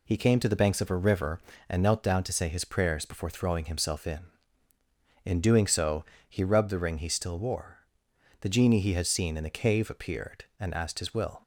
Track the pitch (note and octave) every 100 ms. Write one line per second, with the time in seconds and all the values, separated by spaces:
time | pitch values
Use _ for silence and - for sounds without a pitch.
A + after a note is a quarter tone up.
0 | _ G#2+ B2 B2 A#2 G2+ G2+ F#2+ F#2 F#2
1 | G2+ G2 D2+ E2 - - - F2+ G2+ A2
2 | G#2 F#2 F2+ - E2+ F2+ - - F2+ D#2
3 | - - E2 - F2+ E2+ D#2+ D#2 - D2+
4 | F2+ D#2 F2 _ _ _ _ _ _ _
5 | _ _ - F2 G#2+ A#2 G2+ - D#2 D#2
6 | - - _ - F#2+ G#2+ G#2 F#2+ E2+ D#2
7 | D#2+ - F#2 E2+ A#2+ A2+ - - _ _
8 | _ _ _ _ G2+ A2 B2 A2 G2 F2+
9 | F2 - F2 D#2 D#2 - A#2 G#2+ G#2+ -
10 | - C2 - - - _ F#2 E2+ E2 -
11 | F2 A2+ F2 -